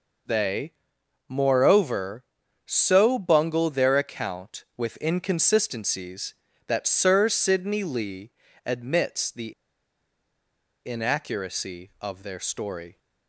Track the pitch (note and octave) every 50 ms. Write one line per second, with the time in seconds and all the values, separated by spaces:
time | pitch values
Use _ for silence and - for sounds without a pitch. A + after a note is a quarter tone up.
0 | _ _ _ _ _ - A#2 G#2+ G#2 F#2+ G2 A2 C#3 E3 _ _ _ _ _ _
1 | _ _ _ _ _ _ C3 C#3 C#3 C3+ C3+ B2+ C3 D3 G3 G#3 F3 B2+ A#2+ G2+
2 | F#2+ F#2+ G#2 B2+ _ _ _ _ _ _ _ _ _ - - - - - F#3 F#3+
3 | G#3 A#3+ C4 A#3 F3+ - E3 D3+ D#3 E3 D3+ E3 E3 D#3+ C#3 C3+ B2+ C3 C3+ C#3+
4 | C#3 - - - B2 G2+ F2+ F2+ F#2+ - - - - _ _ - A#2 A#2 - -
5 | D3 D#3+ F3 F3+ - - F3+ E3 - - G#3+ A3 - - - A#2 G#2 - - G2
6 | F#2 F2+ F#2 G2 - - _ _ _ _ _ _ _ - A#2+ A2 - - - -
7 | - F#3 F#3 G3 G#3 A3+ - - - F#3+ F#3+ F#3 F3+ G3+ G#3 G#3+ G3+ E3+ B2+ A#2+
8 | G#2+ G2+ F#2+ F#2 G2+ A#2 _ _ _ _ _ _ _ A#2+ B2+ B2 A#2+ B2+ D3+ F3
9 | C3+ - _ - - - _ A#2+ A#2 A2 - _ _ _ _ _ _ _ _ _
10 | _ _ _ _ _ _ _ _ _ _ _ _ _ _ _ _ _ B2+ A#2+ A#2
11 | A2+ A#2 C#3 D#3 - - A#2+ G2+ F#2+ F2+ - - - G2 F2+ F2 F2+ G2+ _ _
12 | - G#2 F#2+ F#2 F#2+ G2+ F#2+ F2+ - - - - G#2+ G2+ F#2 E2+ E2+ F2 G2+ _
13 | _ _ _ _ _